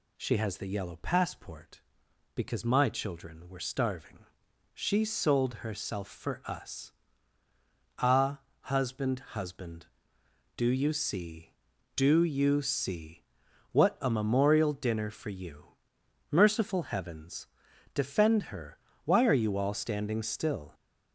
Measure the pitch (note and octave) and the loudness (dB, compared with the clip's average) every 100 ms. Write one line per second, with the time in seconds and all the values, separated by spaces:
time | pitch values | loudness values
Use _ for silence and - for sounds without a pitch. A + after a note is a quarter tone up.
0 | _ _ - A2 G#2+ - G2 G2+ F2+ E2 | _ _ -2 0 0 -4 -6 -4 -6 -6
1 | - F3+ F3+ - - D#2 - - _ _ | 0 0 0 -4 -14 -14 -16 -20 _ _
2 | _ _ _ - - A2 A#2 C3 C3 - | _ _ _ -6 -4 -2 2 4 2 0
3 | G#2 E2+ E2 D#2+ F2 F2+ - - A#2 F2 | -6 -8 -12 -14 -14 -10 -6 0 0 -2
4 | - - - _ _ _ _ - - G#3 | -10 -20 -20 _ _ _ _ -10 -2 0
5 | G#3+ - D#3 C#3 C3 A2+ A#2 G#2 - G#2 | 0 0 2 4 2 -2 -8 -8 -6 -6
6 | F#2+ - C#3+ B2+ - F#2+ - - - _ | -8 -8 -6 -6 -8 -8 -10 -14 -16 _
7 | _ _ _ _ _ _ _ _ _ - | _ _ _ _ _ _ _ _ _ -2
8 | B2 C3 C3+ C#3+ _ _ - C3+ B2+ - | 2 4 2 -2 _ _ -2 0 0 -2
9 | C3 B2+ - A2+ F#2 - F2 E2 - _ | -2 -2 -6 -6 -6 -8 -10 -10 -16 _
10 | _ _ _ _ _ - A#2+ C3 C#3+ D3+ | _ _ _ _ _ -2 0 2 0 -2
11 | - G2 E2+ E2 E2 _ _ _ _ - | -4 -4 -6 -12 -18 _ _ _ _ 0
12 | C3+ D#3+ E3+ C#3 C#3+ C#3+ C#3 - - F2 | 4 4 4 2 2 2 0 -4 -4 -6
13 | D#2 D#2+ _ _ _ _ _ C3 F#3+ - | -8 -16 _ _ _ _ _ 4 4 4
14 | C3 A2+ G#2+ B2 C#3+ D#3 D#3 C#3+ B2 A2 | 0 2 4 4 6 6 4 0 0 0
15 | G#2+ - A2+ F#2+ F2+ D2+ - _ _ _ | -2 -6 -10 -8 -10 -12 -20 _ _ _
16 | _ _ _ D3+ G#3 - - F#3 D3 G#2 | _ _ _ 4 4 4 -2 -2 -2 -6
17 | E2+ D#2+ D#2+ - - _ _ - _ - | -6 -12 -12 -16 -16 _ _ -20 _ -4
18 | C3 - A3 A3 - F#2 D2 - _ _ | 0 4 4 4 0 -10 -10 -16 _ _
19 | - F#3+ B3+ C3+ A2 G2 G2 G#2 - G#2 | 2 4 4 4 2 0 -2 -2 -4 -4
20 | G#2 A2 G#2 - D#3 G#2+ D2 _ _ _ | -2 -4 -4 -4 -2 -2 -8 _ _ _
21 | _ | _